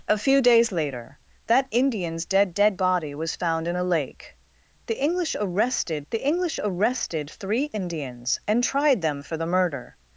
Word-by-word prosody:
A 210 - +3
few 270 +6 +3
days 235 -2 +5
later, 140 -9 -4 0.3
that 260 +3 +4
Indian's 195 -10 0
dead 195 -2 +2
dead 205 +2 +2
body 180 -6 0
was 160 +3 -3
found 165 -1 -1
in 175 - -1
a 180 - -1
lake. 170 -6 -3 0.5
The 455 - -3
English 340 +3 0
arrested 185 - -1
the 225 +3 -3
English 340 +3 0
arrested 190 - -1
three 220 - -2
Indians 145 - -3
and 225 +3 +3
tried 275 - +2
them 150 -3 -1
for 160 +3 -6
the 165 - -3
murder. 180 0 -1
185 Hz, 165 wpm, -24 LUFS, 165-240 Hz, 0.5 s, days